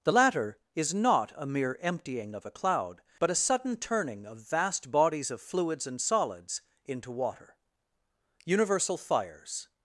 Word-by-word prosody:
The - - +4
latter 245 - +5 0.2
is 160 +3 +1
not 240 +4 +4
a 145 - -8
mere 135 -2 -1
emptying 135 -11 -4
of 100 - -10
a - - -11
cloud, 170 - -1 0.2
but 170 +1 +3
a - - -1
sudden 255 +3 +3
turning 125 - -3
of 110 0 -16
vast 165 -5 0
bodies 150 -2 +4
of - - -8
fluids 165 -6 -2
and 125 -1 -8
solids 90 - 0 0.2
into 125 -2 -8
water. 125 +1 -5 0.9
Universal 190 -1 +3
fires - - -3
160 Hz, 150 wpm, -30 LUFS, 125-195 Hz, 0.9 s, latter